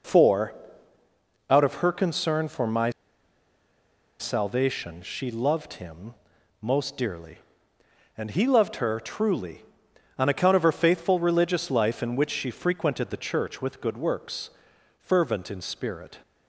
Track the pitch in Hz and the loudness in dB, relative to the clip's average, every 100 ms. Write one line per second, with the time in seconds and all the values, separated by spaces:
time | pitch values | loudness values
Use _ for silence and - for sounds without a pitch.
0 | - 180 127 98 107 - - - _ _ | 6 8 8 6 0 -6 -20 -20 _ _
1 | _ _ _ _ _ 139 143 - 175 175 | _ _ _ _ _ 4 4 2 -2 0
2 | 180 156 - 156 160 - 113 113 117 - | -2 0 -2 -2 -2 -2 -2 0 0 -4
3 | _ _ _ _ _ _ _ _ _ _ | _ _ _ _ _ _ _ _ _ _
4 | _ _ - 117 101 123 135 - - 82 | _ _ -4 -2 0 0 0 -2 -10 -12
5 | 92 - 127 113 131 156 - - 87 80 | -12 -8 -6 -2 0 0 -4 -14 -14 -12
6 | 107 120 _ _ _ _ 110 143 - - | -16 -18 _ _ _ _ 0 0 0 -4
7 | 117 85 82 - _ _ _ _ _ _ | -4 -4 -14 -20 _ _ _ _ _ _
8 | _ - 107 147 254 247 190 - 117 113 | _ -10 -4 0 4 4 2 0 -2 -2
9 | - - 214 151 90 78 - _ _ _ | -8 -2 0 0 -4 -12 -20 _ _ _
10 | _ - 135 139 185 190 165 - 170 175 | _ -2 0 4 4 6 4 4 2 2
11 | - 180 170 170 170 180 - 127 110 - | 2 2 2 2 2 0 0 2 2 0
12 | 120 123 147 - 131 - 175 180 151 - | -4 -2 -2 -2 -6 -4 -4 0 -2 -2
13 | 120 107 - 156 98 - 131 - 120 110 | -6 -6 -4 -4 -4 -4 -6 -2 -4 -2
14 | 160 104 - - - _ _ _ _ _ | -4 -4 -6 -12 -14 _ _ _ _ _
15 | - 185 139 104 90 98 - - 123 85 | 0 2 2 -2 -4 -10 -10 -8 -8 -8
16 | 85 - _ _ | -14 -20 _ _